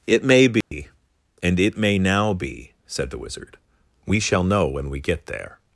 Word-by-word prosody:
"It 115 Hz, -, +3 dB
may 130 Hz, -1 st, +7 dB
be, 115 Hz, -3 st, -4 dB, 0.6 s
and 90 Hz, 0 st, +1 dB
it 100 Hz, +4 st, +1 dB
may 100 Hz, -2 st, +2 dB
now 100 Hz, +3 st, +2 dB
be," 70 Hz, -8 st, -10 dB
said -, -, -6 dB
the -, -, -11 dB
Wizard. -, -, -13 dB, 0.5 s
"We 100 Hz, +3 st, +1 dB
shall 100 Hz, -3 st, +1 dB
know 100 Hz, +2 st, +2 dB
when 70 Hz, +1 st, -7 dB
we 70 Hz, 0 st, -8 dB
get 70 Hz, -, -4 dB
there." -, -, -11 dB
100 Hz, 190 wpm, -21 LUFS, 90-110 Hz, 0.6 s, may